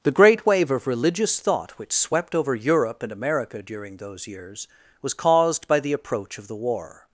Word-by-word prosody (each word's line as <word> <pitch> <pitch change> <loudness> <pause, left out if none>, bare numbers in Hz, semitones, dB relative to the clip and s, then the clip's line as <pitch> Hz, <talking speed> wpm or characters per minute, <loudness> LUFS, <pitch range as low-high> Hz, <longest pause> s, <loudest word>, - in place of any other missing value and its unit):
The 145 - +2
great 210 +8 +7
wave 180 -8 +3
of 130 0 -2
religious 165 - 0
thought - - -3
which 420 - -15
swept 170 - 0
over 150 -6 -1
Europe 120 -1 0
and - - -7
America - - -4
during 100 -1 -13
those 100 -1 -12
years 95 -1 -13 0.3
was - - -3
caused 165 -1 +2
by 150 -1 +3
the 145 0 -5
approach 100 -8 -6
of 105 -1 -17
the 110 - -11
war. 120 +2 -7
140 Hz, 195 wpm, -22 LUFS, 105-165 Hz, 0.3 s, great